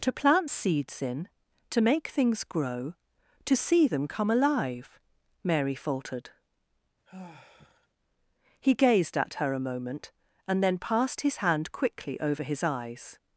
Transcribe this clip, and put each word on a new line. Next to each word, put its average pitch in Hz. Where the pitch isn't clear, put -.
"To 254
plant 311
seeds -
in, 135
to 233
make 262
things 240
grow, 131
to 269
see 339
them 143
come 208
alive," 226
Mary 139
faltered. 131
He 269
gazed 226
at -
her 135
a 131
moment 127
and 190
then 185
passed 233
his 285
hand 160
quickly -
over 147
his 139
eyes. 123